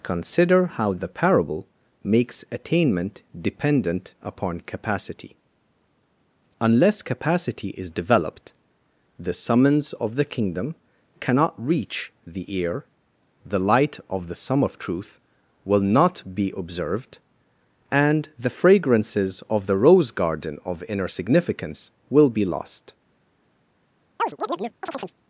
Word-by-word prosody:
Consider 175 - +3
how 110 - -2
the 90 - -6
parable - - +1 0.4
makes 120 +3 +1
attainment 120 - -1 0.2
dependent 90 - -1
upon 85 -2 -6
capacity. - - -6 1.2
Unless 120 - +4
capacity 165 - -2
is 95 -2 -10
developed, - - 0 0.7
the - - -4
summons 140 +5 +3
of 110 - -5
the 145 +1 +1
kingdom 110 - -4 0.4
cannot - - +2
reach - - -3
the 90 +3 -10
ear, 90 -2 -3 0.6
the 100 - -2
light 120 +10 +3
of 95 -2 -5
the 85 - -8
Sum - - +1
of - - -3
Truth - - -8 0.4
will 100 +1 +3
not 160 - +3
be 95 0 -2
observed 90 -1 -6 0.7
and 150 +2 +3
the 125 +1 -1
fragrances 115 - +3
of 105 -3 -1
the 100 -1 +2
rose 170 - +7
garden 80 -4 -3
of 90 -3 -7
inner 100 -4 -3
significance - - 0 0.2
will 145 +2 +7
be 105 -3 0
lost. 85 - -6
105 Hz, 110 wpm, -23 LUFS, 95-145 Hz, 1.2 s, rose